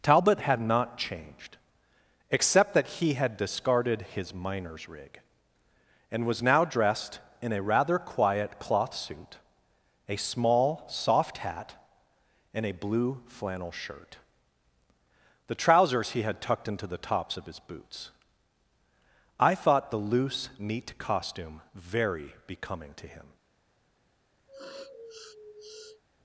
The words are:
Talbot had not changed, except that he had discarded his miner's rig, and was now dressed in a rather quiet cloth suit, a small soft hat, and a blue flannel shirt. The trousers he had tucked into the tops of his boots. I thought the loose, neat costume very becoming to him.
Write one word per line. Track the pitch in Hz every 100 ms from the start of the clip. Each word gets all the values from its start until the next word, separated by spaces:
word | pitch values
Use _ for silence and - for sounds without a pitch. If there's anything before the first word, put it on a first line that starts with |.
Talbot | - 156 190 202
had | - 123
not | 113 117 123 -
changed, | - 87 76 - - - _ _ _ _ _ _ _
except | 135 - 185 202
that | 170 135
he | - 165
had | 131 131 107
discarded | 98 - - 123 120 110 95
his | - 90
miner's | 92 95 98 85 78 -
rig, | 76 69 - _ _ _ _ _ _ _ _ _
and | 113
was | 117 117
now | 120 147
dressed | 165 123 104 117 - - - _
in | 120
a | 104
rather | 98 113 143 175
quiet | 175 - 101 101 104 -
cloth | - 117 123
suit, | - - 76 - - _ _ _ _ _ _ -
a |
small | 104 - 120 120 120 135 160 -
soft | - - 120 165 -
hat, | 98 85 - - _ _ _ _ _ _ _
and | 107
a | 107
blue | 90 101 113 123 135 -
flannel | - 101 92 87
shirt. | - - 71 85 - _ _ _ _ _ _ _ _ _ _ _ _
The | -
trousers | 117 - 165 180 127 107
he | 123
had | 110 95
tucked | - 117 -
into | 101 98
the | 90
tops | - 101 82 -
of | 82
his | -
boots. | - 82 - - - _ _ _ _ _ _ _ _ _ _ _ _ -
I | 147
thought | 185 - 139 -
the | 110
loose, | 104 120 131 - - -
neat | 104 113 - -
costume | - 98 - - 82 78 -
very | 98 87 113 110 82 71 - -
becoming | 90 - 90 73 73
to | 80
him. | - 71 _ _ _ _ _ _ _ _ _ _ _ _ 554 539 554 539 466 466 440 440 427 427 415 427 427 427 427 _ _